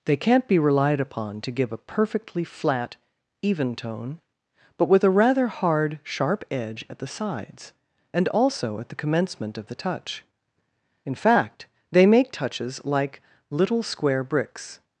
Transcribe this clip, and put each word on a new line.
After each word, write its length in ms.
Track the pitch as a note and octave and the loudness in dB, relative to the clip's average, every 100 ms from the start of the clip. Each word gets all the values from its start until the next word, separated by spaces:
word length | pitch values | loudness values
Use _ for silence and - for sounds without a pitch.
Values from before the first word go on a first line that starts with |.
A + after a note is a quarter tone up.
They 120 | - C#3+ | 0 0
can't 300 | - B3+ - | 4 2 4
be 120 | F3+ | 4
relied 400 | D3 C#3 C#3+ C#3+ | 4 4 4 0
upon 420 | C3+ - G#2+ G#2 | -2 -4 -6 -6
to 100 | C3 | -8
give 200 | B2 B2 | -4 -4
a 60 | A2+ | -4
perfectly 680 | - - A3 G#3+ - F3 | -6 -2 0 -2 -6 -6
flat, 540 | E3 - D#3 B2+ A#2+ - _ _ _ _ | -6 -2 0 0 -4 -10 _ _ _ _
even 340 | G3+ F3 B2+ | -2 0 -2
tone, 440 | A#2 A#2 A2 A#2+ D#3+ _ _ _ _ _ _ | -4 -8 -8 -10 -12 _ _ _ _ _ _
but 120 | C3+ | 4
with 140 | F#3+ | 4
a 60 | G3 | 4
rather 380 | F#3+ A#3 C4+ B3 | 4 4 2 -2
hard 520 | - F3+ D#3 D3+ D3+ | 0 0 2 0 -4
sharp 400 | - - C#3 G#3 - | -10 -4 -2 -2 -4
edge 340 | C3+ A2+ A2+ - | -6 -6 -10 -14
at 100 | C3 | -12
the 80 | C3+ | -12
sides, 640 | - G#3+ C3 F#2+ - - _ _ _ _ | -8 -6 -6 -10 -16 -20 _ _ _ _
and 140 | E3+ F3+ | -2 0
also 500 | G3+ C4+ - A2+ G#2+ | 2 2 0 -6 -6
at 100 | A#2+ | -8
the 60 | |
commencement 640 | - D3+ D#3+ F#3+ - G#2+ A2 | -6 0 0 0 -4 -8 -8
of 100 | G#2 | -12
the 80 | |
touch. 500 | B2+ F#3 D#3 - - _ _ _ _ _ _ _ _ | -8 -6 -6 -10 -14 _ _ _ _ _ _ _ _
In 100 | - | -10
fact, 520 | C3 G#3+ A#3 - _ - _ _ | 0 2 2 0 _ -20 _ _
they 140 | F3+ | 6
make 260 | F#3+ A3+ C4+ | 8 6 2
touches 520 | - C3 - A#2+ C3 | -4 -8 -6 -8 -6
like 380 | C#3+ C#3+ C#3 - _ _ _ | -2 -2 -2 -6 _ _ _
little 340 | D3 F#3+ A#3 | 0 0 0
square 400 | G#3+ - D3 C3 | -2 -2 0 0
bricks. 580 | C3 D3 A2+ - - - _ _ | 0 -2 -2 -10 -18 -20 _ _